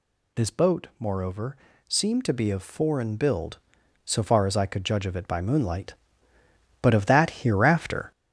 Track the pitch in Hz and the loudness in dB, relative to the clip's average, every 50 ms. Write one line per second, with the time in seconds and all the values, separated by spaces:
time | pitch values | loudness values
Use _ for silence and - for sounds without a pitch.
0 | _ _ _ _ _ _ _ - 113 101 _ - 165 185 175 - - - _ _ | _ _ _ _ _ _ _ -2 -2 -2 _ 2 2 2 2 -2 -6 -16 _ _
1 | 113 104 98 95 92 92 92 107 110 135 139 _ _ _ _ _ _ _ - - | -6 -4 -2 -2 -4 -4 -6 -6 -8 -10 -10 _ _ _ _ _ _ _ -4 -2
2 | - 208 233 254 254 - 139 117 113 104 98 95 - - - - 156 156 151 135 | -2 0 -2 -2 -2 -2 -2 0 0 0 0 -2 -6 -10 -6 -4 -2 -2 0 -2
3 | 117 110 107 107 143 147 113 85 80 82 - - _ _ _ _ _ _ _ _ | -2 -4 -2 0 0 0 0 -2 -4 -8 -12 -16 _ _ _ _ _ _ _ _
4 | _ - - 120 107 - 117 107 98 98 95 107 98 92 - 98 92 - 110 104 | _ -4 -2 -2 2 4 4 4 4 4 2 0 -2 0 -4 -6 -4 -2 -2 -2
5 | 95 95 90 90 - - 87 85 90 104 139 156 127 90 82 98 - - - _ | -2 -4 -6 -6 -6 -4 -6 -4 -2 0 0 0 0 0 -4 -6 -6 -12 -20 _
6 | _ _ _ _ _ _ _ _ _ _ _ _ _ _ _ _ - 127 113 104 | _ _ _ _ _ _ _ _ _ _ _ _ _ _ _ _ 2 4 4 4
7 | 98 - 131 143 165 - - - - 123 104 95 110 143 170 160 - - - - | 4 6 6 6 6 2 -4 -4 -2 0 2 4 4 4 4 2 -2 -6 -8 -8
8 | - - _ _ _ _ | -8 -10 _ _ _ _